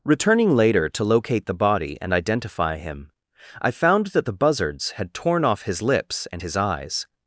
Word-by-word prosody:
Returning 210 +4 +4
later 110 -9 +4
to 110 - -4
locate 115 0 +1
the 95 - -4
body 95 -6 0
and 90 - -7
identify 90 -4 -1
him, 75 -3 -12 0.5
I - - +2
found 195 +5 +3
that - - +1
the 120 - -4
buzzards 95 - 0
had 90 - -9
torn 170 -2 0
off 105 -7 0
his 95 -5 -4
lips - - 0
and 90 -1 -10
his 85 -1 -7
eyes. 95 -8 -2
105 Hz, 180 wpm, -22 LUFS, 85-140 Hz, 0.5 s, Returning